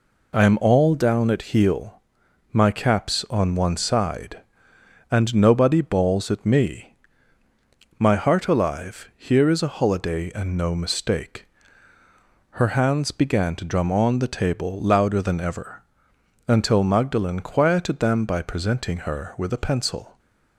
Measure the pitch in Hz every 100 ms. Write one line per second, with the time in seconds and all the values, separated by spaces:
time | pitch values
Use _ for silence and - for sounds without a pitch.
0 | _ _ _ 107 104 104 110 123 156 151
1 | 120 117 113 107 - 113 98 73 90 -
2 | _ _ _ _ _ 113 104 - 127 104
3 | - - - 104 92 90 90 85 - 120
4 | 92 71 - - _ _ _ _ _ _
5 | _ 120 117 117 107 120 131 160 151 95
6 | 90 95 - 104 104 135 101 62 - _
7 | _ _ _ _ _ _ _ _ _ _
8 | 110 101 143 175 - 143 85 73 90 -
9 | - _ - 131 147 165 151 - 117 95
10 | 87 82 87 107 95 90 85 85 85 -
11 | - 85 - - _ _ _ _ _ _
12 | _ _ _ _ _ - 120 135 131 143
13 | 147 - 135 117 87 85 85 92 87 95
14 | 117 127 127 - 92 85 90 98 101 101
15 | 101 101 95 87 87 85 - - _ _
16 | _ _ _ _ - 113 - 104 95 101
17 | 135 120 92 90 - - 156 175 - 139
18 | 113 113 107 87 - 85 95 123 - 87
19 | 80 73 - - 92 - - 131 - -
20 | - _ _ _ _